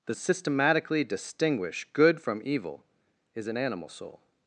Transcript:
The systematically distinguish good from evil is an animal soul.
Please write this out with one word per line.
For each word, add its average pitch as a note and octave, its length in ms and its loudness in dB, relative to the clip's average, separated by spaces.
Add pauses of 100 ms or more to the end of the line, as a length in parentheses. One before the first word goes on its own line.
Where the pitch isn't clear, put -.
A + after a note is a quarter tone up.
The A#2 80 -2
systematically D#3 880 2
distinguish G2+ 880 -2
good D#3+ 300 6
from A2 260 -4
evil F#2+ 400 -6 (500)
is G#2+ 120 -6
an A2+ 100 -4
animal A2+ 320 -4
soul. - 320 -14 (260)